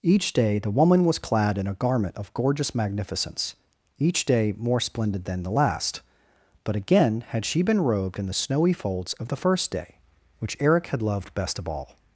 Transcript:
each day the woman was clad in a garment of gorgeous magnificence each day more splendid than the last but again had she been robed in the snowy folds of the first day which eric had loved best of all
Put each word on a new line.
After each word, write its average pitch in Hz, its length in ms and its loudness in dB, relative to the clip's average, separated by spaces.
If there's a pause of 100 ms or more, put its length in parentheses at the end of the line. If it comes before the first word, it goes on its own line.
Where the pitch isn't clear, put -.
each 196 300 2
day 107 240 4
the 104 140 -2
woman 175 340 4
was 165 140 2
clad 104 400 0
in 98 80 -4
a 98 80 -6
garment 123 420 -2
of 101 160 -10
gorgeous 139 400 -2
magnificence - 800 -4 (440)
each 165 260 0
day 107 320 2
more 117 220 0
splendid 101 460 -2
than 92 180 -4
the 90 80 -4
last 120 500 0 (640)
but 104 120 -2
again 117 520 2
had 113 180 -4
she - 160 0
been 202 200 2
robed 101 360 0
in 101 80 -4
the 92 80 -6
snowy 160 400 0
folds 92 400 -4
of - 140 -8
the 135 80 -4
first 180 340 0
day 80 300 -8 (400)
which - 200 -6
eric 160 280 4
had 117 160 -2
loved 101 320 -2
best 92 240 -4
of 85 80 -8
all 76 320 -10 (160)